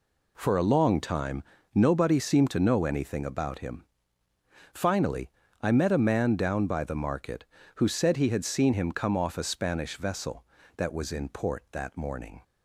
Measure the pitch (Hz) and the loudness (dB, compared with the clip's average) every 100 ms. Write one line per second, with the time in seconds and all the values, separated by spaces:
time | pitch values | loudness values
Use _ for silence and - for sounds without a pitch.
0 | _ _ _ - - 92 90 143 151 85 | _ _ _ -4 0 2 4 4 4 2
1 | - 80 67 67 - _ _ 101 123 170 | 0 -4 -2 -6 -10 _ _ 4 4 4
2 | 165 151 - 143 139 - 101 120 78 71 | 2 2 2 4 4 2 2 2 0 -2
3 | 67 78 69 67 76 67 65 62 _ _ | -4 -6 -6 -4 -6 -6 -10 -12 _ _
4 | _ _ _ _ _ - - - 175 196 | _ _ _ _ _ -20 -20 -2 0 2
5 | 110 65 65 _ _ _ 107 120 190 185 | 0 -2 -8 _ _ _ 2 4 4 4
6 | 110 113 120 101 92 104 98 85 73 76 | 4 2 2 2 0 0 0 -2 -2 -4
7 | 73 69 - 57 - - - - 113 - | -4 -6 -8 -12 -14 -20 -20 -2 0 2
8 | 165 143 131 113 - - 135 101 85 - | 0 2 0 0 -2 2 2 2 -2 -2
9 | 107 98 85 - 80 - 92 85 76 - | 0 0 -2 -4 -6 -4 -4 -2 -6 -6
10 | 98 95 - 57 _ _ - - 85 80 | -6 -6 -8 -10 _ _ -20 -6 -4 -4
11 | 76 76 69 - 98 67 _ 73 69 - | -6 -6 -6 -6 -6 -6 _ -10 -8 -8
12 | 71 67 53 55 _ _ | -6 -8 -10 -18 _ _